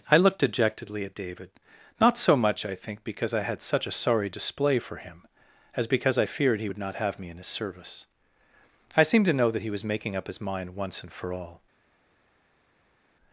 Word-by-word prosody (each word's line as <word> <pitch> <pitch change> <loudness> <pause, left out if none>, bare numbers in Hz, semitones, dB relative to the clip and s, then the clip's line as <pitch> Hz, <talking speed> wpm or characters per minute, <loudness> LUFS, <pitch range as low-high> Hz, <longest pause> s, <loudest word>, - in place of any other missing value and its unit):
I 150 - +9
looked 195 +2 +4
dejectedly 110 -4 0
at 95 - -14
David, 90 -3 -10 0.5
not 235 +1 +6
so 240 -10 +7
much, 105 -5 +1
I 95 -2 -5
think, 105 +2 -11
because - - -4
I - - +1
had - - -5
such - - +2
a - - -7
sorry 110 -4 +3
display 140 +7 +1
for - - -12
him, 90 -1 -16 0.5
as 115 - -1
because 130 0 +1
I - - +4
feared 125 -7 0
he 105 - -4
would 100 -1 -6
not 95 -2 -7
have 100 -3 -3
me 90 -2 -11
in 85 - -15
his 90 - -7
service. - - -4 0.9
I 160 - +10
seemed 210 +7 +6
to 170 - +5
know 120 -4 +3
that 110 - -4
he 110 - -6
was 105 +1 -4
making 105 -1 -4
up 95 - -5
his - - -6
mind 95 -3 -6
once 100 -2 -4
and - - -17
for 90 - -8
all. 85 -2 -10
105 Hz, 205 wpm, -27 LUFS, 95-125 Hz, 0.9 s, I